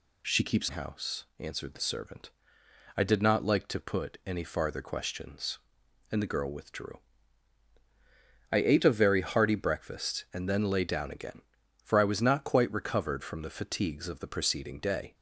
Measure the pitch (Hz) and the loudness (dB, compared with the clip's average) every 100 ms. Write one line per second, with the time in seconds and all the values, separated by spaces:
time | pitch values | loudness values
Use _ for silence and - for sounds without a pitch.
0 | _ _ - - - 110 - - 69 - | _ _ -2 0 2 0 0 -6 -8 -8
1 | - - - _ 78 80 71 - - 57 | -10 -10 -12 _ -8 -6 -10 -6 -4 -4
2 | - - - _ _ _ _ - - - | -8 -14 -18 _ _ _ _ -20 -8 -2
3 | 101 104 107 107 87 104 - - - 98 | 4 6 6 4 2 0 0 -8 -4 -4
4 | 76 - - 90 85 - 76 73 - 73 | -4 -10 -6 -6 -4 -2 -2 -2 -6 -6
5 | - - 71 73 - - _ _ _ _ | -6 -8 -12 -8 -8 -8 _ _ _ _
6 | _ 107 101 76 69 71 - - - - | _ -2 0 -2 -2 -6 -10 -12 -12 -14
7 | _ _ _ _ _ _ _ _ _ _ | _ _ _ _ _ _ _ _ _ _
8 | _ _ _ _ _ 107 - 151 160 110 | _ _ _ _ _ 2 4 6 6 6
9 | 101 98 87 113 107 104 85 78 - 92 | 4 4 2 2 4 2 0 -2 -4 -8
10 | - - - 95 92 98 104 95 87 80 | -6 -8 -8 -6 0 0 2 0 0 -2
11 | 71 - - - _ _ _ _ - 107 | -4 -8 -10 -12 _ _ _ _ 2 4
12 | 101 104 120 143 - 131 120 104 - 110 | 4 4 2 2 4 4 4 -2 0 -2
13 | 80 69 - 82 78 - 101 - 95 76 | 0 -4 -6 -8 -8 -8 -8 -2 -2 -2
14 | 82 73 82 92 - 76 67 69 98 95 | -8 -8 -6 -2 -2 -2 -6 -6 -2 -2
15 | - _ | -6 _